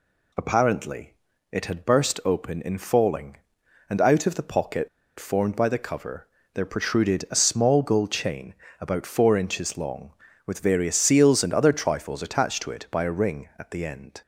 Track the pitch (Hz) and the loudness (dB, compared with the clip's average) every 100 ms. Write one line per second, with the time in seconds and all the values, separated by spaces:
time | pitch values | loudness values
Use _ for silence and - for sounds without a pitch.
0 | _ _ _ - - 113 123 104 - 64 | _ _ _ -8 0 2 2 0 -6 -12
1 | - _ _ _ _ 98 - 87 101 127 | -14 _ _ _ _ -6 -6 -6 2 4
2 | 143 - 95 90 - 82 76 95 - 123 | 2 -2 0 -2 -2 -8 -6 -8 2 2
3 | 110 76 71 - _ _ _ _ _ 101 | 4 0 -10 -20 _ _ _ _ _ 2
4 | 98 151 185 170 - 92 - 87 76 _ | 4 4 2 -4 -2 -2 -2 -6 -6 _
5 | _ - - 98 101 101 117 120 - 76 | _ -20 -4 0 0 0 -2 -2 -6 -10
6 | - 71 _ _ _ - 95 110 - 117 | -10 -12 _ _ _ -6 -4 -4 0 2
7 | 101 92 - - - 117 120 143 135 110 | 2 0 -2 0 0 2 4 4 2 0
8 | 104 - 101 69 92 - - - 87 90 | 0 -4 -4 -6 -12 -20 -20 -14 -4 -4
9 | - - 113 104 92 - 87 - 73 67 | -4 2 4 4 0 -4 -6 -6 -8 -8
10 | 71 _ - _ - 95 101 92 87 - | -14 _ -20 _ -10 -2 2 2 2 0
11 | - 139 143 127 92 87 151 147 - 76 | 4 6 8 6 2 4 4 4 -2 -4
12 | - 69 82 - - - - 60 - 85 | -6 -10 -4 -2 -2 -4 -8 -10 -6 -2
13 | 87 87 107 73 71 - - 87 82 67 | -2 -2 -2 -4 -14 -16 -12 -8 -8 -10
14 | - - | -16 -20